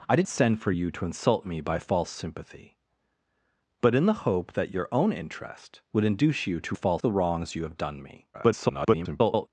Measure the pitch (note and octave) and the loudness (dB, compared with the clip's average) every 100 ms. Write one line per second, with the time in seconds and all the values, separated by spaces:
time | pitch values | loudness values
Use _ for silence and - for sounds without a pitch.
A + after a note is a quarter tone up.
0 | - C#3 F#3 - A#2 A2 G#2 F2 F2 - | 4 2 2 2 2 4 0 0 -2 -2
1 | F2 D#2+ - A2 F#2 D#2+ D2+ E2 - F#2 | -6 0 2 2 -2 -6 -2 -4 0 -2
2 | E2 - E2+ D#2 D#2+ - - _ _ _ | -2 -6 -10 -10 -16 -18 -20 _ _ _
3 | _ _ _ _ _ _ _ _ A#2+ B2 | _ _ _ _ _ _ _ _ 4 4
4 | G3 G#3+ - F#2 F2 - F2 F#2 - B2 | 2 2 0 0 -2 -4 -4 -4 0 2
5 | G#3 E2+ D#2+ - - - - - _ A2+ | 2 0 -8 -10 -12 -14 -20 -20 _ 0
6 | G#2+ G2 D3+ C#3+ - E2 - - G2 E2+ | 2 2 2 2 -4 -4 -4 -2 0 0
7 | B2+ G2 F2 E2+ E2 E2 D#2+ D#2+ D2+ C#2+ | 2 2 2 0 -4 -6 -8 -6 -8 -8
8 | C2+ - _ - A#2 A2 - C#3 D3 G2 | -16 -20 _ 2 2 4 -2 0 2 2
9 | E2+ D2+ G#2+ A2 - | 0 -4 -2 -2 -2